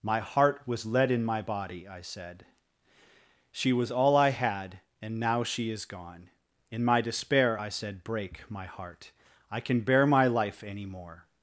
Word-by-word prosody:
My 110 +1 0
heart 140 +6 +2
was 120 -3 -5
lead 130 +3 +2
in 120 -2 +1
my 110 -1 -2
body! 95 -4 -8
I 95 -2 -15
said, 90 0 -13 1.1
"She 130 - 0
was 120 -1 -1
all 130 +3 +4
I 140 -1 +6
had, 100 -7 -4 0.2
and 110 +1 -8
now 115 +1 0
she 115 0 -3
is 105 -1 -7
gone!" 90 -3 -16 0.4
In 120 +2 -3
my 120 0 +4
despair 115 0 +1
I 105 0 -7
said, 100 -2 -8
"Break, 100 -7 -8
my 95 -3 -10
heart; 90 -3 -15 0.4
I 115 +2 -5
can 120 -1 0
bear 130 +4 +5
my 135 -2 +6
life 110 -4 -1
any 100 -1 -11
more!" 90 -2 -15
110 Hz, 180 wpm, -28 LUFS, 95-120 Hz, 1.1 s, I